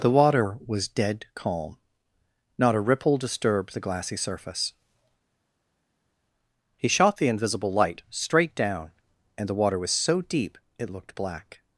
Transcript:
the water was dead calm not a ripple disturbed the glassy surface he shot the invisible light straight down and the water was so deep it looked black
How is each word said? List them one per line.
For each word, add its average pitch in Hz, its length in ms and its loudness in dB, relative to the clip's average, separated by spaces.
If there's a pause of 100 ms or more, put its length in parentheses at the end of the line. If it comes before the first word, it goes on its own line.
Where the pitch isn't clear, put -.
the 123 80 4
water 127 560 4
was 104 220 -2
dead 107 480 -2
calm 82 420 -6 (800)
not 123 160 4
a 107 60 2
ripple 131 380 2
disturbed 110 580 -2
the 117 60 -6
glassy 92 360 -6
surface - 600 -8 (2000)
he - 120 -2
shot 202 300 4
the 151 100 2
invisible 107 440 -2
light 92 380 2
straight - 460 0
down 92 340 -2 (480)
and 107 100 -4
the 101 60 -2
water 101 240 2
was 90 140 -4
so 175 300 0
deep 143 360 -4 (200)
it 120 100 -8
looked 92 260 -14
black 90 460 -8 (180)